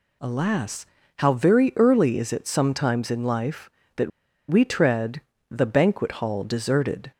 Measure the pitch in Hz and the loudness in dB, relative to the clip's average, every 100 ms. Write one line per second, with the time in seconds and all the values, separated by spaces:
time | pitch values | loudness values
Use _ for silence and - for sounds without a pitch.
0 | _ _ 123 120 185 208 104 - - _ | _ _ -8 -4 -2 -4 -6 -12 -16 _
1 | _ - 143 123 156 226 262 - 233 247 | _ -2 0 2 4 4 4 4 4 4
2 | 139 - 117 120 - - 139 135 139 120 | 2 0 -4 -6 -4 0 0 0 0 -2
3 | 117 117 123 117 120 - - _ _ - | -2 -4 -2 -2 -4 -8 -18 _ _ -4
4 | 123 _ _ _ - 190 254 - 147 113 | -4 _ _ _ 0 2 2 2 2 2
5 | 113 143 _ _ _ 117 120 135 185 202 | -4 -8 _ _ _ -2 0 4 2 0
6 | - - 110 104 104 117 113 139 139 - | -6 -4 -6 -4 -6 -6 0 0 0 -6
7 | - | -10